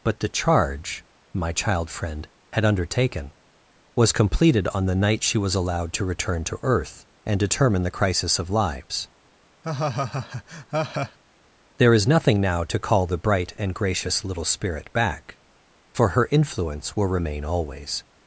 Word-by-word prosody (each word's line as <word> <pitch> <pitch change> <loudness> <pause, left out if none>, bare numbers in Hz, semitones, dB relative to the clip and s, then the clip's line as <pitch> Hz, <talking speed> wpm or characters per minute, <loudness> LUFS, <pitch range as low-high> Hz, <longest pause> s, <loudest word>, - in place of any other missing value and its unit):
But - - -1
the - - -2
charge 70 +3 +1 0.3
my 85 -4 -3
child 85 -2 0
friend 75 -1 -7 0.3
had 110 - +1
undertaken 105 - 0 0.6
was 115 -3 +6
completed 115 - +3
on 95 -1 -2
the 90 -1 0
night 105 +3 +2
she - - +3
was 100 -3 0
allowed 90 -3 -2
to 100 - -1
return 90 -2 -3
to - - -5
earth - - -1 0.2
and 105 -3 0
determine 100 -1 +3
the 90 - -4
crisis 90 -3 +2
of 90 -1 -5
lives; 100 -10 -2 2.7
there 120 -1 +7
is 110 +1 +4
nothing 150 -9 +5
now 90 -3 +1
to - - -3
call 90 - +2
the 90 -2 -4
bright 95 -4 0
and 95 -4 -4
gracious 95 0 0
little 90 -4 -6
spirit - - -1
back, - - -2 0.5
for - - +2
her - - +3
influence 90 - 0
will 100 -2 +1
remain 80 -5 -3
always. 75 -3 -4
95 Hz, 150 wpm, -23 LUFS, 85-105 Hz, 2.7 s, there